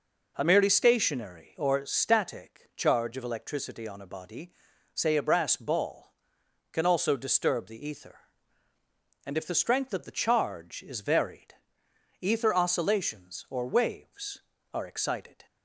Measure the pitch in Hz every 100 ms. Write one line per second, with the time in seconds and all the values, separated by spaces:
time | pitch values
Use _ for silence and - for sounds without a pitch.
0 | _ _ _ - 156 196 196 - 240 247
1 | - 139 101 87 - - 143 139 139 -
2 | - 226 190 104 90 - _ - 156 123
3 | 117 123 120 113 - 143 - 113 110 98
4 | 95 98 90 117 175 _ _ _ _ -
5 | 160 151 143 175 143 - 117 165 92 67
6 | - _ _ _ _ _ _ - 175 170
7 | - 135 123 - 160 127 98 113 147 147
8 | - - _ _ _ _ _ _ _ _
9 | _ _ - 143 - 175 - 196 214 185
10 | - - - 233 123 90 87 - 185 117
11 | 98 156 104 85 - - _ _ _ _
12 | _ _ 185 226 220 180 175 - 170 214
13 | - 98 90 - - 131 123 208 202 85
14 | - - - - _ _ _ 127 92 -
15 | - 117 - _ - _